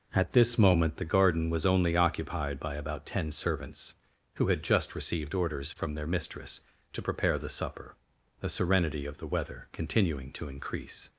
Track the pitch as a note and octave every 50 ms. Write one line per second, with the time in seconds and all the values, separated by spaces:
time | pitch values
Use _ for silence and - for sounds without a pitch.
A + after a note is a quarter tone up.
0 | _ _ - F#2+ F2+ - - B2+ A#2 - - - G#2 F#2+ F2+ E2 E2 D#2+ D2+ -
1 | F2 D#2+ - F#2+ F#2+ F#2 D#2+ E2 D#2+ E2 E2 D#2+ D#2+ F#2 F#2 F#2+ F2+ E2+ E2 E2+
2 | F2 E2+ - - D#2+ - - E2 D2 C#2+ C#2+ C#2+ - D2+ D2 D2 D2 D2+ D2+ D2
3 | - - - F2+ E2 D#2 D2+ - - F2 D#2+ C#2+ C#2 B1+ - - - - - _
4 | _ _ _ _ _ _ _ - C3 F#2+ F#2 D#2 D2 - G#2+ F2+ - - - F2
5 | - - F2+ D#2+ D2 D2 G2 F#2 F2 D#2+ C#2 C#2 C#2 - - - E2 D2+ D2+ D2+
6 | D2+ D#2 F2+ E2+ - - - - - - - - _ _ _ _ _ _ - -
7 | G#2 - F#2 - - F2 D#2 C#2+ C2 C2+ - - - C#2+ - - - - - _
8 | _ _ _ _ _ _ _ _ - F2+ - - F#2+ E2+ F#2+ F#2 F2 D#2 C#2+ D2
9 | C#2 D2 D2 - D#2+ D#2 E2+ E2+ D2 - - A#1+ - _ - - E2 D#2 - A#2
10 | G2 E2+ D2+ C2+ C2 C2+ - - E2 C#2+ C2+ C#2+ - - - D#2 C#2+ - - -
11 | - - _